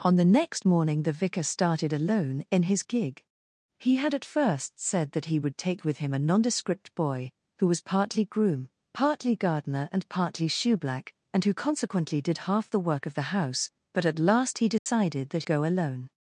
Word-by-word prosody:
On 180 -1 +6
the 175 -1 +5
next 260 - +4
morning 160 -4 +3
the 160 - +1
Vicar 175 +3 -2
started 160 0 +1
alone 155 -4 0
in 185 -2 +4
his 195 +1 +2
gig. 220 - -3 0.5
He 255 +1 +3
had 290 +2 +1
at 275 - -5
first 235 - -1
said 165 -8 -1
that 160 0 -3
he 160 -1 0
would 145 -2 -3
take 180 0 -3
with 150 -3 0
him 140 -1 -3
a 135 +1 -1
nondescript 195 0 +1
boy, 135 -6 -2 0.3
who 190 - +4
was 175 -2 +1
partly 210 +3 +1
groom, 180 -11 0 0.2
partly 265 -3 +1
gardener, 150 -7 -2
and 190 -2 -3
partly 170 -2 -1
shoeblack, 155 - 0 0.2
and 190 0 +3
who 200 - +4
consequently 200 - -1
did 170 +5 -3
half 215 +2 0
the 215 - +2
work 160 -6 -1
of 160 - -7
the 145 -1 -3
house; 165 -10 -1 0.2
but 185 - +1
at 165 -2 +1
last 220 +11 +3
he 230 - +3
decided 205 - 0
that 165 +1 -3
go 150 -3 +1
alone. 150 -7 -1
175 Hz, 190 wpm, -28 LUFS, 150-205 Hz, 0.5 s, On